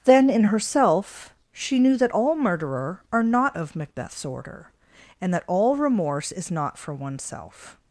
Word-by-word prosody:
Then 265 +1 +8
in 230 -5 +4
herself 220 +1 +1 0.2
she 265 -3 -2
knew 260 +1 +5
that 250 -1 +2
all 280 +9 +2
murderer 165 - -3
are 230 0 +2
not 245 +4 +2
of 160 -1 -8
Macbeth's 150 -4 -9
order, - - -12 0.5
and 185 -1 -2
that 170 - -2
all 215 +10 +2
remorse 170 - -1
is 185 -2 -9
not 150 -4 -4
for 155 - -11
oneself. 140 -1 -11
210 Hz, 160 wpm, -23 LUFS, 155-255 Hz, 0.5 s, Then